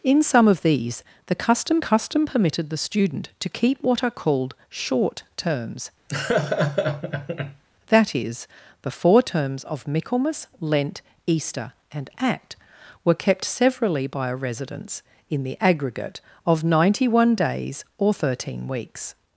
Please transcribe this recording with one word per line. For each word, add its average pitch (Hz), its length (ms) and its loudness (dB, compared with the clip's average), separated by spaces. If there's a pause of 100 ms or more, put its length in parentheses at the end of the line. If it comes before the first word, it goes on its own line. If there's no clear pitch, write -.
In 294 200 4
some 233 240 6
of 196 160 4
these 123 400 0 (240)
the 180 80 0
custom - 440 2
custom 302 460 0
permitted 175 460 0
the 156 80 -6
student - 520 -2 (100)
to 180 100 -4
keep - 320 0
what 254 220 0
are 240 80 -2
called 135 420 -2 (160)
"short - 540 -2 (120)
terms;" 123 540 -6 (2000)
that 220 300 4
is, 117 320 -4 (340)
the 135 80 -4
four 202 320 6
terms 135 440 -4
of 147 200 -10
Michaelmas, 247 640 -2 (120)
Lent, 151 420 -2 (260)
Easter, 147 460 -2 (180)
and 143 260 -10
Act, - 380 -4 (480)
were 170 100 4
kept - 300 2
severally 196 640 0
by 135 220 -4
a 127 60 -4
residence, 127 680 -8 (260)
in 139 140 -2
the 127 160 -6
aggregate, 139 600 0 (280)
of 160 160 2
ninety 170 440 4
one 233 280 4
days, 131 480 -4 (160)
or 208 120 2
thirteen 127 600 -4
weeks. - 460 -10 (220)